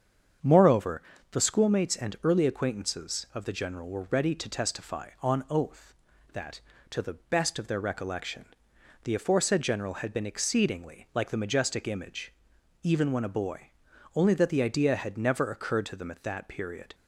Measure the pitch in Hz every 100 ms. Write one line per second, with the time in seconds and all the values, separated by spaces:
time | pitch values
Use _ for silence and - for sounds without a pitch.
0 | _ _ _ _ 135 170 190 110 92 80
1 | - - _ 127 - - 214 202 170 -
2 | 113 - 156 180 147 - 131 104 92 90
3 | 80 - - 113 101 98 92 90 85 98
4 | 92 131 156 156 110 - 113 - - 82
5 | - - 131 135 131 156 135 - - _
6 | _ _ _ 107 76 - _ - _ -
7 | 98 85 _ 170 160 - 107 107 101 92
8 | 95 90 - - - _ _ _ - -
9 | - 107 - 190 - 190 127 107 101 90
10 | 110 110 104 - - 240 196 87 82 -
11 | - 123 110 117 104 135 127 113 113 101
12 | - - - _ _ _ _ _ 170 160
13 | 147 127 107 107 95 82 - _ _ -
14 | - 151 190 180 175 147 117 147 143 120
15 | 107 101 117 135 123 98 - 113 104 95
16 | 85 82 107 95 - - 90 87 - -